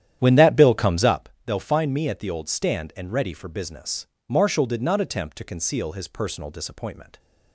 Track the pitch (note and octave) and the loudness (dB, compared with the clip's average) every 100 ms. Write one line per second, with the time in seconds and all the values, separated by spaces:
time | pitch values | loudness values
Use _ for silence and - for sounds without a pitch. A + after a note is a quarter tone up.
0 | _ _ B2+ B2+ D#3+ A#2+ C#3+ A2 G2+ E2+ | _ _ 4 8 6 8 6 6 0 2
1 | A#2 F2 _ _ - G2+ - D3+ D#3 C3+ | 2 0 _ _ -6 -6 0 -2 0 -2
2 | D#3 G2 G2+ E2 D2+ - F#3 G2+ D#2 - | -4 -4 -6 -6 -6 -4 -2 -4 -8 -12
3 | F#2 A#2+ A2 D#2+ F#2 E2+ E2 C#2+ - - | -6 -4 -4 -8 -10 -8 -8 -10 -10 -12
4 | - _ _ C3 G3+ - B2 A#2 C3+ G3+ | -12 _ _ 0 2 0 0 -2 -2 -2
5 | F3 G2+ D2+ - - F2 - C3+ E2 F#2+ | -2 -6 -8 -10 -12 -8 -6 -4 -6 -8
6 | - - G#2 - D#2 D#2+ - - A2 - | -12 -6 -6 -6 -10 -10 -12 -10 -12 -12
7 | - - _ _ _ | -20 -20 _ _ _